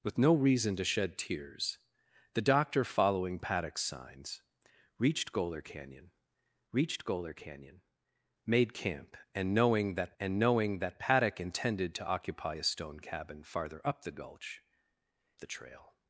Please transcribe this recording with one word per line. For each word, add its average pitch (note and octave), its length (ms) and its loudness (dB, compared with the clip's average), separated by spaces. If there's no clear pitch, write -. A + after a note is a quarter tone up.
With G#2+ 140 -2
no C#3 160 8
reason B2+ 440 4
to F#2 60 -2
shed F#2+ 360 -2
tears, C#2+ 580 -6
the A2+ 80 0
Doctor C3+ 420 4
following F#2+ 540 2
Paddock's F2 460 -2
signs, C2 580 -10
reached C#3+ 340 0
Goler E2+ 320 -2
Canyon C2+ 460 -16
reached - 340 0
Goler F2 320 -4
Canyon, C#2+ 440 -16
made A#2 300 4
camp D2+ 420 -6
and F#2+ 180 0
knowing G#2+ 400 4
that F2+ 260 -4
and G2 180 0
knowing A2 400 2
that F2+ 220 -6
Paddock B2+ 420 2
intended F#2 540 -2
to F#2+ 120 -6
occupy E2+ 480 -4
a D#2 80 -8
stone D#2 360 -6
cabin D2+ 440 -10
farther D#2 440 -6
up - 160 -4
the E2+ 80 -6
gulch, - 500 -14
the C#2+ 80 -14
trail. - 480 -16